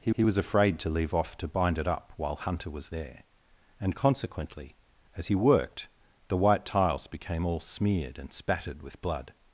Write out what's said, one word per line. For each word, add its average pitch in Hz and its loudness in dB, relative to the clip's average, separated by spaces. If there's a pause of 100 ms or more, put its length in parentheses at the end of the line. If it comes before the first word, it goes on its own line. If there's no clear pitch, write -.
He 113 2
he 110 4
was 110 6
afraid 98 4
to 85 -2
leave 80 0
off 82 0
to 82 -4
bind 87 2
it 78 -2
up - -4
while 73 -4
Hunter 87 -6
was 73 -10
there, 78 -10 (580)
and 92 0
consequently 80 -2 (400)
as 85 -6
he 101 4
worked 104 2 (400)
the 95 0
white 101 6
tiles 87 0
became 82 -4
all 82 0
smeared 85 -2
and 65 -10
spattered 80 -4
with - -14
blood. 73 -4 (200)